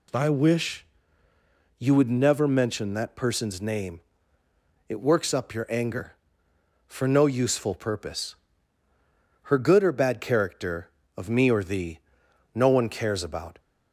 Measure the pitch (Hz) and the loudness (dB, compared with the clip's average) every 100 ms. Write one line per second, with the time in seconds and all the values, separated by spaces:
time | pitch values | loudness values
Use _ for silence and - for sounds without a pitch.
0 | _ 120 147 139 156 165 - - _ _ | _ -2 0 4 4 4 0 -10 _ _
1 | _ _ _ _ _ _ _ _ 120 139 | _ _ _ _ _ _ _ _ 2 4
2 | 120 123 139 143 147 131 123 - 104 104 | 4 4 2 4 2 2 0 -2 -6 -4
3 | 113 - 123 110 110 92 110 107 95 85 | -6 -4 -4 -2 -6 -6 -6 -6 -6 -12
4 | _ _ _ _ _ _ _ _ _ 107 | _ _ _ _ _ _ _ _ _ -4
5 | 131 165 - 139 - 110 113 117 120 120 | 0 0 0 -6 -6 -10 -4 -4 -2 -6
6 | - _ _ _ _ _ _ _ _ - | -12 _ _ _ _ _ _ _ _ -4
7 | 131 139 147 127 120 - 107 90 113 104 | 2 4 4 2 -2 -2 -4 -4 -6 -6
8 | 78 - - - _ _ _ _ _ _ | -8 -10 -12 -14 _ _ _ _ _ _
9 | _ _ _ _ - 139 120 196 190 143 | _ _ _ _ -2 0 4 4 4 0
10 | 131 113 - 120 98 _ 92 85 - _ | -2 -2 0 0 0 _ -6 -6 -10 _
11 | _ - 95 120 131 110 90 98 85 80 | _ -14 -4 2 4 2 0 -4 -6 -10
12 | _ _ _ _ _ 110 131 131 113 - | _ _ _ _ _ 0 4 4 0 -4
13 | 110 98 85 80 82 - _ _ _ | -4 -4 -6 -10 -12 -20 _ _ _